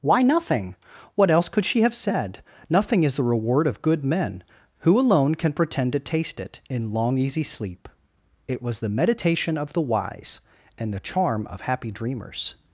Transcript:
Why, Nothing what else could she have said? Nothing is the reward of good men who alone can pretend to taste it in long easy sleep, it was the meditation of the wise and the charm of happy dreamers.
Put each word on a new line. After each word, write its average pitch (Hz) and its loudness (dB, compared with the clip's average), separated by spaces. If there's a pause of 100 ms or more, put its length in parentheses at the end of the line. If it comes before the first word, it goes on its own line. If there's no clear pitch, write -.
Why, 170 4
Nothing 170 0 (400)
what 196 6
else 170 4
could 202 0
she - 2
have 233 2
said? 135 -4 (280)
Nothing 170 2
is 143 2
the 139 0
reward 120 2
of 117 -4
good 160 2
men 135 -2 (360)
who 190 4
alone 160 4
can 156 -2
pretend 135 0
to 143 -2
taste 160 -4
it - -12
in 113 -4
long 117 0
easy 135 -2
sleep, 95 -6 (600)
it 127 -6
was 120 -4
the 104 -2
meditation 165 0
of 151 -6
the 170 0
wise - -2 (380)
and 107 -4
the 98 -4
charm 117 0
of - -12
happy 123 -4
dreamers. 113 -8 (180)